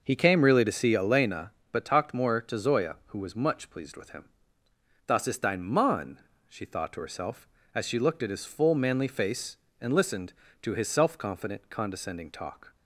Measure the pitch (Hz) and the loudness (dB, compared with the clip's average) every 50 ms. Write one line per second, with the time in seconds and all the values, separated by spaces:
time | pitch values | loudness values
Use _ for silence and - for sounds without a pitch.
0 | _ - 135 - - 170 185 175 139 135 131 127 113 104 - - - 120 110 101 | _ -2 0 4 6 6 6 8 8 8 8 6 6 2 0 2 2 4 4 4
1 | 95 101 123 139 135 104 90 80 82 101 _ _ _ _ - 117 - - 139 151 | 4 4 4 4 2 0 -2 -6 -8 -12 _ _ _ _ -6 -6 -2 2 2 2
2 | 147 - - 123 127 123 113 117 113 - 120 110 101 135 147 113 90 80 - - | 2 0 -4 -2 0 0 0 -2 -4 -6 -8 -2 0 2 2 2 0 -2 -8 -14
3 | _ _ - 104 95 90 - 113 131 156 - - - _ - 92 78 - - - | _ _ -10 -8 -8 -8 -6 -4 -2 -2 -4 -4 -12 _ -14 -14 -14 -14 -16 -20
4 | - - - - - _ _ _ _ _ _ _ _ _ _ _ _ _ _ _ | -18 -16 -18 -18 -18 _ _ _ _ _ _ _ _ _ _ _ _ _ _ _
5 | _ - 123 104 - 127 107 - - 101 95 92 90 95 127 196 254 269 143 90 | _ 0 0 2 2 -2 -4 -2 -2 -2 -2 -2 -4 0 0 2 2 2 0 -2
6 | 71 67 69 - _ _ _ _ _ _ - - 95 - - 85 80 - - - | -4 -10 -14 -18 _ _ _ _ _ _ -16 -16 -16 -8 -6 -6 -6 -4 -6 -10
7 | 80 - - - 90 - - - - _ _ _ _ _ _ 117 104 - - 117 | -10 -10 -8 -8 -8 -8 -8 -10 -20 _ _ _ _ _ _ -6 -4 -2 -2 0
8 | 123 160 156 - 120 101 98 - - - - - 151 160 165 143 127 127 127 131 | 0 0 0 0 -4 -4 -4 -6 -8 -14 -2 2 2 4 4 4 2 0 0 0
9 | 135 127 - - 104 98 120 - - - - _ _ _ _ _ 120 120 135 185 | -2 -2 -2 -2 -2 -2 -2 -6 -8 -12 -14 _ _ _ _ _ -4 0 2 2
10 | 185 - - 95 90 85 _ _ _ - _ _ - 113 98 113 107 - - 147 | 2 0 -4 -8 -8 -10 _ _ _ -20 _ _ -6 -4 -2 -2 -4 0 2 2
11 | 156 160 - - - 104 95 - - 101 101 101 _ _ - - 110 101 92 - | 2 2 2 -6 -6 -6 -6 -6 -8 -8 -8 -10 _ _ -6 -6 -4 -4 -6 -8
12 | - 98 90 85 82 76 - - 85 73 - _ - - _ _ _ | -8 -10 -8 -10 -10 -12 -12 -10 -10 -12 -12 _ -20 -20 _ _ _